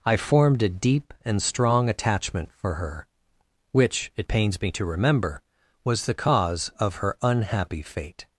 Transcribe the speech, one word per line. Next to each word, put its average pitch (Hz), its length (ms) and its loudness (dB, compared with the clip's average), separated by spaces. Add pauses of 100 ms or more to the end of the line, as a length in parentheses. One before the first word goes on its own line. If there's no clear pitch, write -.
I 110 140 4
formed 143 460 4
a 104 60 2
deep 123 440 0 (100)
and 107 180 0
strong 120 480 2
attachment 98 600 -2
for 90 240 -6
her, 78 300 -8 (680)
which, - 440 2
it - 140 -6
pains 107 340 0
me 95 100 -2
to 98 140 -6
remember, 92 560 0 (420)
was 120 220 -2
the 120 80 -2
cause 90 560 0 (100)
of 104 160 -2
her - 260 -4
unhappy 107 600 -2
fate. - 440 -12 (120)